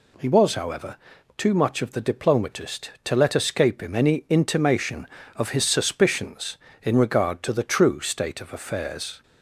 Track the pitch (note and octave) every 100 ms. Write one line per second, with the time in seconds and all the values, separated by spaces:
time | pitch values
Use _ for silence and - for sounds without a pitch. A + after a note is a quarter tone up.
0 | _ _ B2+ F#3 F#3 - E2+ D#2+ F#2+ -
1 | - - _ - G#3 F#3 C#3 - A#2+ B2
2 | A2 - - C3+ F2 - E2 - - -
3 | - A#2+ C#3+ - - - C3+ - G2+ G#2
4 | D3 D#3 _ D#3+ D#3+ E3 D3 B2+ - D#2
5 | - - - - A2+ C#3 - - - -
6 | F3+ - - - - - - - A2+ A#2+
7 | A#2+ B2+ F2 F2 - A#2 - - D#3 C#2
8 | - - E2 - - - - G2 D2 D#2
9 | - - _ _